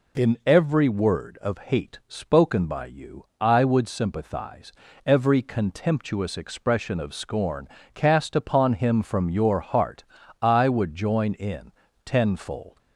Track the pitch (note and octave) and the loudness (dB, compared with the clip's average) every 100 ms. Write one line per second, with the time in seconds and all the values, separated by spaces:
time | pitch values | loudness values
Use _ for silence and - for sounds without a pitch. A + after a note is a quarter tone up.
0 | _ - A#2+ A#2+ - E3 D3+ D3+ C#3+ G2+ | _ 0 2 2 4 4 4 2 2 2
1 | G#2+ E2 A#1 - G2+ G2 - B2 - - | 2 0 -4 -8 -8 -8 -2 -2 -2 -18
2 | _ - - D#3 E3 G#2 E2 C#2 B1+ C3+ | _ -18 2 4 4 0 -2 -6 -10 -14
3 | - - - _ A2 A#2 C3 B2+ A#2 - | -16 -18 -20 _ 2 4 4 2 0 -4
4 | G#2+ D#2+ - - - - - _ - - | -4 -4 -8 -10 -10 -16 -20 _ -20 -8
5 | - C#3 B2+ C#3 - - G2+ - - D#3 | 2 2 4 0 0 -4 -4 -2 -2 -2
6 | - G#2 F2+ - - - - A#2 - F2+ | -4 -6 -6 -8 -12 -6 0 0 -2 -6
7 | D2 - - G#2+ F#2 C#2+ C#2+ - - - | -6 -10 -6 -4 -4 -6 -12 -20 -20 -2
8 | D3+ D#3 - D#3 - C#3 C3 A#2 A#2+ A#2 | 2 2 0 -6 0 0 2 0 0 0
9 | G2+ G#2 F2+ F2+ A2 F#2+ - B2 B1+ - | 0 -2 0 0 0 0 -2 -2 -2 -6
10 | _ - - - A#2 A#2 C3+ B2 F2+ D#2+ | _ -20 -20 -2 2 4 2 0 -2 -2
11 | G#2 A2 G#2+ - G2+ D#2 - _ _ _ | -2 0 0 -4 -6 -8 -12 _ _ _
12 | - B2+ A2 F#2 - C2+ - _ _ | -2 0 0 -2 -6 -10 -12 _ _